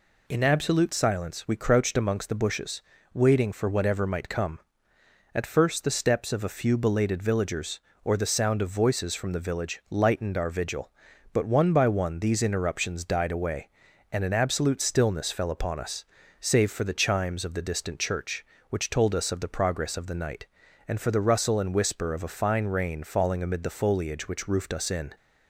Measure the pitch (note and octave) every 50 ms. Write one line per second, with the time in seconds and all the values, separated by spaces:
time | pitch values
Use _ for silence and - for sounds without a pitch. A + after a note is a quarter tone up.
0 | _ _ _ _ _ _ C3+ A#2+ B2+ C3+ D3 D3 - - E3 E3 E3+ - - -
1 | - A#2 G2+ F2+ F2 E2 - - - - A2 - - - A#2+ B2 B2 - - B2+
2 | A2 G#2 G2 G2 - - A2 G#2+ A2 G#2 - - - - - - _ _ _ _
3 | _ _ _ A#2+ B2 C3 C3+ B2+ A#2+ G#2 F#2+ - - G2+ G2 G#2 G2 G2+ G2+ F#2+
4 | G2 F#2+ F#2+ E2+ - - - - G2+ E2+ D#2+ - _ _ _ _ _ _ _ _
5 | _ _ _ _ _ _ _ A#2 A#2 - - D#3 E3 E3+ - - - C#3+ - -
6 | - B2 A#2+ - - - B2 G#2 G#2 F#2 - - - A#2 A#2+ A#2+ A#2 A2+ G#2 G#2+
7 | G#2 G2 F#2+ F2+ G2 A2 A2 A2+ G#2+ F2 F2 D#2 D2 - - - _ _ _ _
8 | _ - G#2+ G#2 G#2+ - - - A2 G#2+ A2 G#2 G2+ F2+ G2 G#2 A2 B2 C3 -
9 | F#2 E2+ - - - G2 F2+ E2+ E2+ F#2 E2+ E2+ E2+ E2 - - _ _ - G2+
10 | G#2 A2 A#2 - A#2+ G#2 F#2+ F2+ E2+ E2+ E2 F#2 F2 E2 - C#2 B1 _ _ _
11 | - - - _ _ - _ A2+ - A2 A#2 C#3 E3 F3+ E3+ D3 C3 A#2 G#2 G2
12 | F2+ E2+ E2 E2+ G#2 A2 A2+ G#2+ A#2 G#2 G2+ F#2+ F2+ E2+ E2 - - F#2 F2 E2
13 | E2+ - F#2 E2+ F2 E2+ E2+ F2 F2 E2+ D#2 C#2 - _ _ _ _ _ _ _
14 | _ _ - G#2 G2 F#2 G2+ A2 B2+ C3+ - - C#3+ C#3+ C3+ - - - - C3
15 | A#2+ A2 F#2+ D#2+ - - - - F2+ E2+ D#2+ - - F2+ E2 D2 B1+ - - -
16 | - _ _ - - - _ _ - - - A#2+ G#2+ G#2 - - G#2+ G2 F2+ -
17 | - - G2+ F#2+ F#2 F2+ F2 F2 - F2 E2 F2 E2 F#2 E2+ - - F2 D#2+ -
18 | - - G2+ D2+ - - - - - _ _ _ _ _ - G#2 - - - B2+
19 | A2+ G#2+ G2 F2 - - - F2+ F#2+ F2 - - G2 F#2 F2 E2 D#2+ - - -
20 | F2 F#2 F2 F2 E2 D2+ B1+ - - _ _ _ _ - _ _ _ - G#2+ G#2
21 | - B2 A2 G#2+ G2+ A2+ A#2 - - - A2 G#2+ F#2+ F#2 F#2 G2+ G#2 - - -
22 | F2 E2 D#2+ E2 E2+ E2 - - G#2+ G#2 A2 A2 G#2+ G2+ F#2+ F#2 F#2 F2 D#2+ D#2
23 | D2+ - - G2+ F#2 F2+ F#2 F2+ F2+ F2 F2+ F2 E2 E2+ - - G#2+ G#2 G2+ F#2
24 | E2+ D#2 D2+ D2+ - - F2+ - - - G2 F#2+ - - - D#2 - - F#2+ E2+
25 | D2+ C#2+ - _ _ _ _ _ _